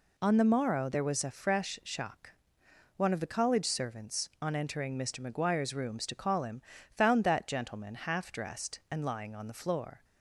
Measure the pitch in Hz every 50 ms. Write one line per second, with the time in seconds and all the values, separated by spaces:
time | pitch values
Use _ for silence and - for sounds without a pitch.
0 | _ _ _ _ - 202 214 220 226 220 226 247 285 262 165 135 131 135 135 147
1 | 143 147 143 - - 135 - - - 196 196 196 190 - - - _ - - -
2 | 123 104 - _ - - - _ _ _ _ _ _ _ - - _ _ _ -
3 | 190 190 185 165 160 - - 226 233 247 254 220 170 - - - 131 120 113 113
4 | 107 107 - - - - _ _ 151 156 151 147 147 147 - 151 139 135 131 131
5 | 131 123 - - 127 127 113 - 160 175 175 156 139 127 131 139 131 117 107 113
6 | - - 123 - - 196 196 180 135 113 110 131 _ - - - - _ _ -
7 | 220 220 247 240 190 185 160 - - - 143 127 120 - - 107 104 101 110 123
8 | - 170 165 180 180 - - - 107 92 - - - - - - _ _ 156 156
9 | 147 143 120 110 107 107 110 107 107 110 117 - - 175 175 147 117 - - -
10 | _ _ _ _